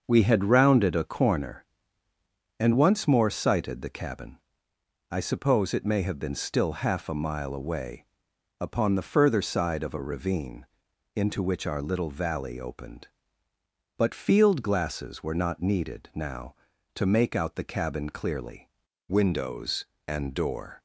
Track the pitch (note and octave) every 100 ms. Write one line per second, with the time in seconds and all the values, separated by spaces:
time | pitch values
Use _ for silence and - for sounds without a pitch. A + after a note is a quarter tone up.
0 | - A#2+ G2+ A2 G2 B2+ C#3 C3 F#2+ E2
1 | D#2 - B2+ E2 C2 - _ _ _ _
2 | _ _ _ _ _ _ A2+ A#2 D#3+ G#3
3 | - B2+ G#2+ - C#3 F#2+ D2+ B1+ C#2 -
4 | C#2+ B1 A1+ - _ _ _ _ _ _
5 | _ F#2 - G#2 C#3+ A#2+ F#2+ A#2+ G#2 G#2
6 | F2+ D2+ C#2 C#2 - C3 F2 D#2 B2+ F#2
7 | - D2+ D#2 D2+ C#2 C#2 C#2+ D#2+ B1 A#1+
8 | _ _ _ _ _ _ F2 A#2+ G#2 G2
9 | - D#3+ C#3+ A2 - G#2 E2+ D#2+ D2+ D2
10 | C#2 C#2+ F2+ F2+ C2 A#1 - _ _ _
11 | _ - G2+ G2+ F#2 F2+ F2+ D2 D2 F2+
12 | E2 C#2+ E2+ D#2 C2 B1 B1 - A#1 A#1
13 | - _ _ _ _ _ _ _ _ -
14 | A#2 - - G3+ G#3+ E3 G2+ G2 D#2 -
15 | B1 - D#2 E2 F2 - F2+ G2 D2+ A1
16 | - - D2+ B1+ B1 _ _ _ _ -
17 | F#2+ A2 A#2+ - E2 - E2 - D#2+ D2
18 | D2 - F#2+ C#2+ A#1 G#1+ _ _ _ _
19 | _ G2 G2 D2 C2 A#1+ A#1 - - _
20 | - D2+ C#2+ C#2 D2+ A#1+ G1+ -